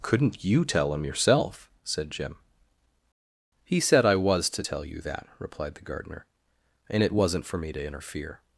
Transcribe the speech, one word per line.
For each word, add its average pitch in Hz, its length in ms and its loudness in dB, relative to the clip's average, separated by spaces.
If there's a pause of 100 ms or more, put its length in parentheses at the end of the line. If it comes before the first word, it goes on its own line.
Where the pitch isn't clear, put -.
'Couldn't 113 420 0
you 117 220 4
tell 73 280 2
him 76 120 -4
yourself?' - 640 2 (140)
said 76 280 -6
Jim. 73 260 -8 (1300)
'He 180 160 0
said 135 260 6
I 101 100 6
was 95 360 2
to - 120 -8
tell 73 240 -6
you 78 160 -10
that,' - 260 -8 (120)
replied - 360 -8
the - 80 -18
gardener; - 420 -10 (640)
'and 107 140 2
it 98 100 2
wasn't 90 320 2
for - 120 -6
me 80 160 -6
to 71 120 -6
interfere. 73 560 -10 (160)